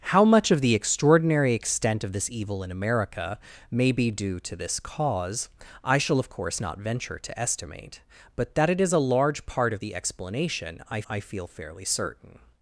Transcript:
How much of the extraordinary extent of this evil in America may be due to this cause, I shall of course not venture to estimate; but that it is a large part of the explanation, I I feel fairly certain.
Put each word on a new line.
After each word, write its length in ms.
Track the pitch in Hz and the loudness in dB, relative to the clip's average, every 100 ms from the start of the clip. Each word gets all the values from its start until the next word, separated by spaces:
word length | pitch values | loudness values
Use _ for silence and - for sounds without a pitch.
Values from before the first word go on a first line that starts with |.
How 200 | - 185 | 4 6
much 260 | 220 220 - | 8 8 6
of 80 | 165 | 4
the 160 | 131 | 4
extraordinary 760 | 110 - - 143 160 165 151 135 | 2 0 2 6 6 6 4 4
extent 500 | 113 - - 113 107 | 2 -2 0 0 0
of 80 | 104 | -2
this 180 | 98 - | -4 -4
evil 340 | 117 101 98 | -6 -6 -6
in 80 | 90 | -6
America 680 | 92 104 120 101 - 87 104 - - - | -4 0 0 -2 -6 -8 -8 -12 -20 -4
may 240 | 120 127 | 2 2
be 180 | 123 120 | 2 0
due 280 | 104 98 90 | -2 -4 -4
to 160 | - 92 | -8 -10
this 220 | 90 - | -6 -6
cause, 680 | - - 151 95 90 110 - _ - - | -8 -2 -2 0 -4 -6 -8 _ -20 -10
I 160 | - 139 | 0 0
shall 200 | - 139 | 2 0
of 80 | - | 0
course 320 | - 87 - | -6 -6 -4
not 200 | 90 92 | -6 -6
venture 380 | 104 123 - 78 | -6 -6 -6 -12
to 200 | - - | -12 -6
estimate; 640 | 123 - 80 - - - _ - - | -4 -4 -8 -14 -16 -20 _ -20 -14
but 200 | - 120 | -6 -2
that 140 | - 156 | 2 2
it 120 | 180 | 4
is 100 | 185 | 2
a 80 | 175 | 2
large 460 | 131 123 143 147 | 4 4 2 0
part 280 | - - 117 | -6 0 0
of 80 | 104 | -2
the 140 | 104 | -6
explanation, 880 | 90 - - 92 113 165 - 82 80 - | -6 -8 -8 -8 -4 -4 -4 -8 -14 -8
I 120 | 110 - | -8 -6
I 120 | 107 | -8
feel 260 | - 98 87 | -6 -10 -10
fairly 400 | - 78 85 95 | -12 -14 -10 -6
certain. 540 | - 95 - 90 - _ _ | -4 -4 -8 -20 -20 _ _